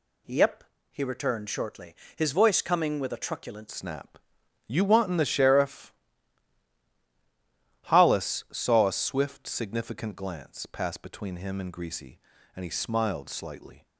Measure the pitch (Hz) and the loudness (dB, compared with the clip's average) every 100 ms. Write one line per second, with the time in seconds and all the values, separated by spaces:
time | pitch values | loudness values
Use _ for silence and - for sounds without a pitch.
0 | _ _ - 127 220 - _ _ _ - | _ _ -6 4 4 2 _ _ _ -6
1 | 131 123 139 113 104 - 113 - 87 - | -4 -2 -2 -2 -4 -4 -4 -6 -16 -18
2 | - - 156 147 220 180 - 170 156 147 | -20 -4 0 4 4 4 0 0 0 -2
3 | 135 120 - 165 - 104 107 - 95 76 | -4 -4 -6 -6 -8 -12 -12 -10 -8 -8
4 | - - _ _ _ _ - 147 196 220 | -10 -20 _ _ _ _ -4 0 4 4
5 | 190 175 147 - 135 139 139 - - _ | 4 0 0 4 6 6 2 -4 -20 _
6 | _ _ _ _ _ _ _ _ _ _ | _ _ _ _ _ _ _ _ _ _
7 | _ _ _ _ _ _ _ _ - 170 | _ _ _ _ _ _ _ _ 4 6
8 | 170 101 - - - - - 117 98 - | 8 4 0 -8 -8 -6 4 4 4 2
9 | - 131 139 - - - 104 113 - 113 | -2 -2 -2 -4 -12 -6 -4 -4 -4 -6
10 | 110 92 95 82 69 - - - 90 - | -6 -6 -6 -6 -10 -14 -14 -4 -4 -4
11 | 92 - 101 90 95 98 92 87 85 - | -14 -10 -8 -6 -6 -4 -6 -6 -8 -8
12 | 65 - _ _ _ - 87 - - 113 | -12 -20 _ _ _ -8 -6 -6 -2 0
13 | 110 80 67 - 82 73 71 64 _ | 0 -2 -6 -10 -10 -12 -16 -20 _